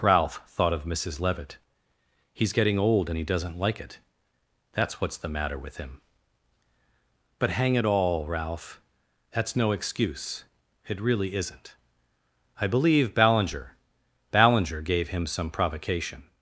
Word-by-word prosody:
Ralph - - +4
thought 85 -1 +1
of 80 -3 -4
Missus 85 -1 -4
Levitt. 90 -1 -3 0.7
"He's 105 -3 0
getting 105 -2 +3
old 100 -3 +3
and 80 - -3
he 80 - -3
doesn't 85 +1 -3
like 100 +2 -1
it. - - -16 0.7
That's - - -2
what's - - -3
the 85 - -7
matter 75 -2 -4
with 70 +2 -13
him." 65 0 -12 1.4
"But - - +2
hang 130 0 +1
it 120 -3 +2
all, 90 -6 +1
Ralph, 80 0 -6 0.5
that's 115 +1 -2
no 110 -4 +3
excuse. 100 - -3 0.4
It 105 -2 -6
really 105 -4 0
isn't." 95 -4 -6 0.8
"I - - +1
believe 140 -3 +4
Ballinger 110 -8 +3 0.6
Ballinger 105 -8 +5
gave 85 +1 0
him 85 -2 -3
some 80 +1 -3
provocation." 85 0 -3
90 Hz, 140 wpm, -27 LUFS, 80-110 Hz, 1.4 s, Ballinger